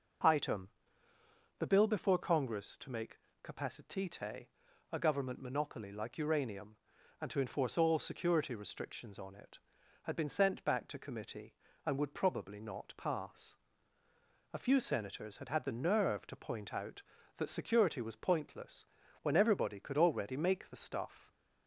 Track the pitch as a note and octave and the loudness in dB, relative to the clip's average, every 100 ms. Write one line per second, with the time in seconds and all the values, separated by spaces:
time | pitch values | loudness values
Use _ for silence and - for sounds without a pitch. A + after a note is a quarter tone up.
0 | _ _ E3 D#3 - G#2 F#2 _ _ _ | _ _ 6 6 2 -2 -4 _ _ _
1 | _ _ _ _ _ _ D3+ G3 G#3+ G#3 | _ _ _ _ _ _ 4 4 6 2
2 | - F3+ - E3 C3 G#2+ - - C3 A#2+ | 4 4 6 2 4 -2 -6 -12 -6 -6
3 | A2+ - _ _ - - C3+ - - G3 | -6 -10 _ _ -14 -6 -6 -6 -8 -6
4 | F#3+ - G#2+ A#2+ A#2+ _ _ _ _ D3+ | -4 -4 -6 -6 -12 _ _ _ _ 0
5 | D#3 C#3+ C3 B2+ B2+ C3+ D3+ C3 G2+ G2+ | 2 2 -2 -4 -4 -2 -2 -6 -8 -6
6 | A2+ - D3+ D#3 B2 G2 G#2 G#2+ _ _ | -6 -4 0 0 0 -6 -10 -18 _ _
7 | - _ C#3+ C#3+ B2+ - B2+ - E3 D#3+ | -20 _ -4 -2 0 0 0 4 4 2
8 | - - F3 E3 - A2 G#2 - - - | -2 -2 2 2 0 -6 -6 -8 -8 -8
9 | G#2+ G2 F#2+ G2 - - _ _ _ _ | -12 -10 -10 -12 -18 -20 _ _ _ _
10 | - D#3+ D3+ - G3 F#3 - B2+ - - | -6 -4 -2 4 2 4 0 0 -2 -10
11 | - A#2 G2+ A2 G#2+ _ _ _ - C#3 | -6 -6 -6 -10 -12 _ _ _ -2 0
12 | C#3+ - F#3+ A#2+ G2 G#2 A2 F#2+ - - | -2 2 2 2 -6 -8 -8 -8 -10 -6
13 | D#3+ A#2+ F#2+ - - - _ _ _ _ | -2 -2 -4 -12 -20 -20 _ _ _ _
14 | _ _ _ _ _ - - C4+ - B2+ | _ _ _ _ _ -6 2 2 4 -2
15 | G2+ - A2 - C3 D#3 C3+ A#2 D3+ A3 | -2 -6 -10 -8 -2 0 0 0 2 4
16 | D#3+ G#2 - - - A#2 G2+ A2 G2+ - | 2 0 -6 -12 -6 -6 -4 -6 -6 -10
17 | - - - - - - - A#3 F#3+ - | -20 -20 -20 -6 -4 -4 2 4 4 2
18 | A2+ - - E3 - G#2+ - - - _ | -6 -4 2 2 0 -12 -12 -12 -16 _
19 | - - D3 D3+ A3 D#3 G#2+ G2+ - C#3+ | -20 -4 2 6 6 4 2 -2 -2 4
20 | E3+ A2+ G2+ C3 F3 F#3 - - - G#2+ | 4 4 -2 0 2 0 -2 -10 -6 -4
21 | - - - _ _ _ | -6 -12 -20 _ _ _